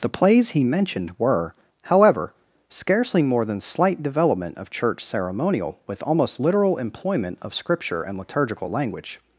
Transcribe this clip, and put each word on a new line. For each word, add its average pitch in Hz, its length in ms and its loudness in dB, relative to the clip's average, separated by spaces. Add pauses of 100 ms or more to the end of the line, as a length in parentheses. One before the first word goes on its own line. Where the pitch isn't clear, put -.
The 160 80 -4
plays 226 400 4
he 147 140 2
mentioned 123 560 -2
were, 104 340 0 (300)
however, 185 500 4 (360)
scarcely 202 520 0
more 123 240 2
than 104 160 -4
slight 180 400 0
development 139 560 0
of - 140 -14
Church - 340 -2
ceremonial 98 800 -2
with 101 160 -8
almost 151 380 0
literal 190 380 2
employment 117 680 -4
of 101 100 -10
scripture - 480 -4
and 95 180 -8
liturgical 107 520 -4
language. 98 500 -6 (180)